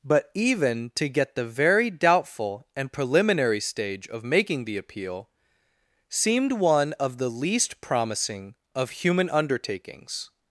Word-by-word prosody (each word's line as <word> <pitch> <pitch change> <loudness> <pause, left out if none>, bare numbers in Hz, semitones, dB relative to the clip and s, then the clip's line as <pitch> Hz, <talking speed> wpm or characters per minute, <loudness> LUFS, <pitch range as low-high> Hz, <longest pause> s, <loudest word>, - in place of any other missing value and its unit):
But 150 +1 +2
even 135 - +1
to 150 - +1
get 140 0 -1
the 125 - -2
very 170 - +4
doubtful 150 - +1
and 135 -1 -5
preliminary 140 - +2
stage 100 -2 -5
of 115 0 -10
making 150 - +1
the 110 -2 -6
appeal, 95 -1 -9 0.8
seemed 255 +5 +2
one 155 - +3
of 135 -3 -4
the 130 -1 -2
least 160 - 0
promising 110 -4 -2 0.2
of 130 -2 -2
human 180 +5 +1
undertakings. 140 - -3
135 Hz, 130 wpm, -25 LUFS, 115-175 Hz, 0.8 s, very